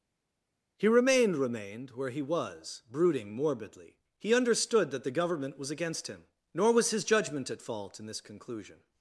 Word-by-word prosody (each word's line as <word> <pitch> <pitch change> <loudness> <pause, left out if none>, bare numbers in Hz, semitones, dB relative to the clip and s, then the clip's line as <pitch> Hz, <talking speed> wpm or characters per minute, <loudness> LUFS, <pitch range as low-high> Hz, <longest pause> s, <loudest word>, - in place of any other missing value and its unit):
He 205 - +4
remained 245 - +6
remained 120 -1 -5
where 130 +2 -6
he 150 - -6
was, 145 - -5
brooding 135 -9 +1
morbidly. 140 +4 -5 0.2
He 220 +4 +2
understood 230 - +3
that 135 -4 -7
the 140 - -3
government 170 -3 -3
was 140 +1 -7
against 165 +1 -5
him, 85 -5 -14 0.3
nor 205 +8 +4
was 235 -1 +4
his 215 -3 -1
judgment 160 - +1
at - - -9
fault 100 -2 -10
in 110 - -15
this 110 -1 -8
conclusion. 105 -1 -14
150 Hz, 165 wpm, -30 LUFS, -, 0.3 s, remained